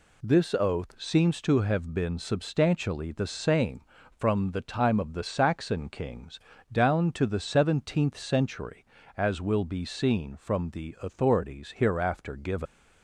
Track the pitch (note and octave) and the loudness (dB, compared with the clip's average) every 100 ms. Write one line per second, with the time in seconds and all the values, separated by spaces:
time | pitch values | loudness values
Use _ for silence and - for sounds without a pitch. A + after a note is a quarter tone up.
0 | _ _ A2 D#3 E3+ - G2+ F2 F2+ - | _ _ 4 4 4 2 2 0 -4 -12
1 | - D#3+ E3+ - - C3+ G#2 G2+ E2 E2 | 0 4 4 2 2 4 4 0 0 -2
2 | E2+ E2+ - G2 - - D#3+ F3 - D2+ | -2 -2 -2 -4 -2 2 2 2 -2 -4
3 | D#2+ D#2 F#2+ - - D#3 G#2 B1+ _ - | -6 -4 -6 -2 0 2 0 -4 _ -20
4 | - _ A2+ G2+ F#2+ F2+ - A2+ B2 G#2+ | -20 _ 0 2 0 -2 -6 0 2 2
5 | D#2+ E2+ - - C3+ E3 - F2 D2 - | 0 -6 -6 0 2 0 -4 -4 -4 -8
6 | D2 A#1+ - - - - _ A2+ B2 D#3+ | -10 -10 -16 -20 -20 -20 _ 2 2 4
7 | E3+ - A#2+ G2+ - C#3+ D3+ D#3 - - | 0 0 0 0 2 2 4 0 0 0
8 | D3 - - C3 C3+ - A#1+ - _ - | 0 -2 -2 0 0 -4 -12 -12 _ -20
9 | - - G#2 F2 F#2 G#2+ F2 F#2 F2 - | -16 -2 -2 0 0 0 0 -4 -6 0
10 | C3 A2 C#2+ C#2 - G2 E2+ E2 D#2+ - | 2 2 -2 -12 -2 -2 -2 -6 -10 -8
11 | F#2 - C3 G#2+ D2+ C#2 C#2+ - A#2 E2+ | -12 0 2 2 0 -10 -16 0 0 2
12 | F2+ E2+ - C#2 D2 F#2+ D#2 _ _ _ | 0 -2 -10 -8 -6 -4 -6 _ _ _